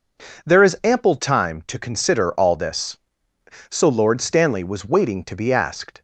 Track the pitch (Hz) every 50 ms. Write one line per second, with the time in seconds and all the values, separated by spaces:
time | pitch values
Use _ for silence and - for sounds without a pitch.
0 | _ _ _ _ - - - - _ 151 170 190 202 190 170 - - 220 247 247
1 | - 202 156 131 - 139 139 117 95 85 80 80 82 - - - - 120 117 -
2 | - - 180 117 92 87 - - 95 90 87 78 87 78 76 - - - - _
3 | _ _ _ _ _ _ _ _ _ _ - - - _ - - - 160 123 110
4 | 107 110 117 123 - - - 160 165 151 113 95 87 90 101 95 98 101 151 196
5 | 196 127 98 92 - - - 92 107 123 127 120 90 65 - - - - _ -